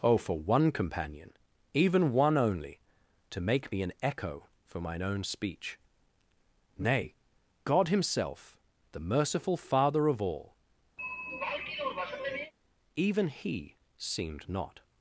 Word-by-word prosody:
Oh, 115 -1 +8
for 90 - -3
one 155 - +5
companion, 80 - -4 0.4
even 180 0 +6
one 145 +5 +6
only, 105 - +1 0.5
to 95 - -6
make 120 +6 +1
me 95 -2 -2
an 90 -2 -3
echo - - -3 0.2
for - - -9
mine 85 0 -5
own 100 +1 -2
speech! 95 -1 -5 1.0
Nay, - - +1 0.5
God 185 -1 +5
Himself, 190 -2 0 0.3
the - - -10
merciful 150 - +1
Father 145 +1 +4
of 140 -7 +2
all, 95 -3 -4 2.4
even 200 +3 +3
He 135 - -6 0.2
seemed 75 -3 -5
not! - - -6
120 Hz, 110 wpm, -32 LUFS, -, 2.4 s, Oh